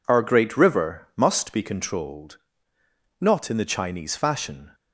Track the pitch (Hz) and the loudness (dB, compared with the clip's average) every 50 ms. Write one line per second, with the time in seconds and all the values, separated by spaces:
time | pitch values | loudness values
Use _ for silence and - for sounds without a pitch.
0 | _ - 123 120 113 - 123 117 113 107 - 127 170 190 143 95 80 78 80 82 | _ 4 2 2 4 4 4 4 4 4 4 4 4 6 6 2 -2 -2 -6 -12
1 | - _ _ - 127 175 - - - - - 113 101 - 104 95 - - - 90 | -18 _ _ 2 2 2 2 0 -4 -2 -4 -4 -4 -4 -6 -6 -6 -6 -6 -6
2 | 78 69 71 73 76 78 - _ _ _ _ _ _ _ _ _ _ _ _ _ | -6 -8 -12 -14 -16 -20 -20 _ _ _ _ _ _ _ _ _ _ _ _ _
3 | _ _ _ _ 185 208 214 165 - - 113 110 104 - - - 92 90 90 90 | _ _ _ _ 2 2 2 2 0 -4 -4 -4 -2 -2 -4 -4 -4 -4 -6 -8
4 | 78 73 - - - 151 147 - - - 73 69 73 76 _ _ _ _ | -8 -8 -4 -2 -2 -2 -2 -2 -6 -10 -12 -14 -18 -20 _ _ _ _